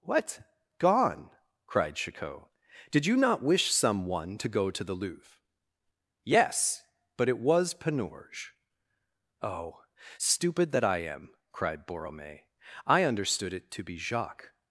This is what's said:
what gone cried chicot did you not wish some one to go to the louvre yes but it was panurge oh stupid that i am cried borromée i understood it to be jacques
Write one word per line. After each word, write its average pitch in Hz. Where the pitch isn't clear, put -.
what -
gone 175
cried 76
chicot -
did 147
you 214
not 254
wish 170
some 104
one 90
to 123
go 101
to -
the 95
louvre 90
yes -
but 123
it 123
was 165
panurge -
oh 87
stupid 170
that 131
i 95
am 76
cried 80
borromée 76
i 170
understood 101
it 92
to -
be 87
jacques -